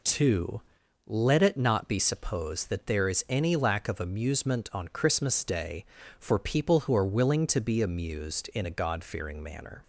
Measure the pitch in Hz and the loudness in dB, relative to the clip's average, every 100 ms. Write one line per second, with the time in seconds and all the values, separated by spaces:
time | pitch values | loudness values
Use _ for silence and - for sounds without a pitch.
0 | - - 143 98 82 - _ _ _ _ | -2 2 4 4 0 -6 _ _ _ _
1 | - 107 120 151 196 - 123 107 - 101 | -6 0 4 6 4 4 2 2 0 -2
2 | - - - 95 78 80 - 95 - 104 | 0 -2 -4 -4 -4 -6 -4 -6 0 2
3 | 95 92 - 131 165 170 123 104 - 98 | 2 0 -2 0 2 2 2 0 -2 -4
4 | 87 101 123 139 131 123 - 98 87 - | -4 -2 0 0 0 -2 -4 -8 -8 0
5 | 156 - 135 - - 87 82 80 - - | 0 2 0 -2 -2 -4 -4 -8 -12 -20
6 | - - - 104 - 151 147 165 139 113 | -20 -20 0 0 2 -2 4 2 4 2
7 | 98 107 127 151 160 135 113 113 101 87 | 2 2 2 2 2 0 0 0 0 -2
8 | 82 76 78 - - 110 87 85 85 85 | -4 -6 -6 -8 -6 -6 -6 -4 -4 -4
9 | - 80 78 76 76 78 - - | -6 -8 -8 -8 -10 -12 -14 -16